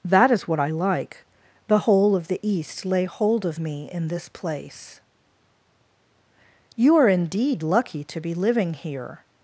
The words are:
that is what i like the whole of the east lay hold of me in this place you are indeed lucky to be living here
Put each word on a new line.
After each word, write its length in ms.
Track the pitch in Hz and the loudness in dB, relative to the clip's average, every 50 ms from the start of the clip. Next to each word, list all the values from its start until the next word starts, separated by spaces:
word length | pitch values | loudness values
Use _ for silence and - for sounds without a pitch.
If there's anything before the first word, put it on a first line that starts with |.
| - | 0
that 280 | 175 185 185 226 269 | 2 4 4 6 6
is 160 | 247 196 - | 4 0 0
what 120 | - 160 156 | -2 -2 -2
i 100 | 143 151 | 0 -2
like 560 | 160 160 175 196 180 143 127 - - - _ _ _ _ _ _ _ _ _ | -2 -2 -2 -2 -2 -2 -4 -8 -14 -20 _ _ _ _ _ _ _ _ _
the 120 | - 214 | 0 0
whole 380 | 208 - 233 202 190 196 208 202 | 2 4 4 4 6 6 4 2
of 120 | 180 160 | 0 0
the 140 | - 190 - | -4 -6 -4
east 440 | - 214 202 175 151 - - - - | -2 -2 -2 -2 -4 -6 -12 -10 -4
lay 200 | 185 185 185 185 | -2 0 0 0
hold 400 | 180 - - 214 208 226 226 196 | -2 -2 0 0 2 2 0 0
of 140 | 175 151 | -4 -4
me 320 | 165 160 156 147 143 151 - | -4 -6 -6 -6 -8 -10 -8
in 160 | - 175 165 | -6 -6 -4
this 220 | 156 170 175 - - | -4 -4 -8 -8 -12
place 720 | _ - - 170 151 143 143 143 - - - - - - _ _ _ _ _ _ _ _ _ _ _ _ _ _ _ _ _ _ _ _ _ _ _ _ _ _ _ _ _ _ _ _ _ _ _ | _ -8 -6 -6 -6 -6 -8 -14 -18 -18 -20 -20 -20 -20 _ _ _ _ _ _ _ _ _ _ _ _ _ _ _ _ _ _ _ _ _ _ _ _ _ _ _ _ _ _ _ _ _ _ _
you 200 | - 233 285 330 | 2 4 6 6
are 140 | 320 269 208 | 6 6 6
indeed 540 | 185 180 175 156 165 202 247 294 269 160 160 | 4 2 0 -2 -2 -2 0 0 -2 -2 -2
lucky 400 | 156 175 226 254 - - 147 143 | 0 0 0 0 0 -8 -10 -10
to 160 | - - 165 | -8 -10 -8
be 120 | 156 170 170 | -6 -6 -4
living 400 | 175 185 220 240 240 190 170 160 | -2 0 0 0 0 0 -2 -4
here 520 | - - 160 139 131 123 - - - _ _ _ _ | -6 -8 -8 -8 -8 -8 -10 -14 -16 _ _ _ _